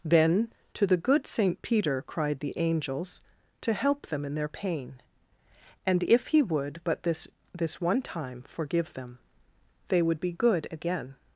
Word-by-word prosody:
Then 170 +7 +5 0.2
to 200 - +2
the 185 -1 +5
good 265 - +3
Saint 195 -6 +1
Peter 175 - +1
cried 150 -1 -2
the 145 0 -4
angels 165 0 -1 0.4
To 225 - +1
help 280 +7 0
them 145 -2 -3
in 140 +1 -4
their 150 0 -2
pain, 150 -8 -5 0.9
And 180 -1 +3
if 235 +6 +5
he 310 -1 +6
would 155 - -2
but 165 -2 -1
this 165 -1 -1 0.3
this 165 -3 -3
one 185 +8 +2
time 130 - -7
forgive 160 +4 -3
them, 125 -1 -10 0.7
They 180 -2 +4
would 165 -1 +1
be 180 +2 -1
good 175 -2 +2
again. 160 -5 -4
165 Hz, 165 wpm, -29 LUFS, 150-185 Hz, 0.9 s, he